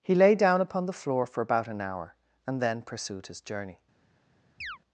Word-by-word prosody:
He 185 - +2
lay 195 +3 +9
down 190 -3 +5
upon 185 0 -2
the 190 - -6
floor 130 -3 -1
for 125 -1 -5
about 115 0 0
an 105 -2 -8
hour, 95 -4 -8 0.3
and 130 0 -3
then 115 -2 -1
pursued 105 -4 -9
his 85 0 -14
journey. 100 -4 -10
115 Hz, 180 wpm, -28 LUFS, -, 0.3 s, lay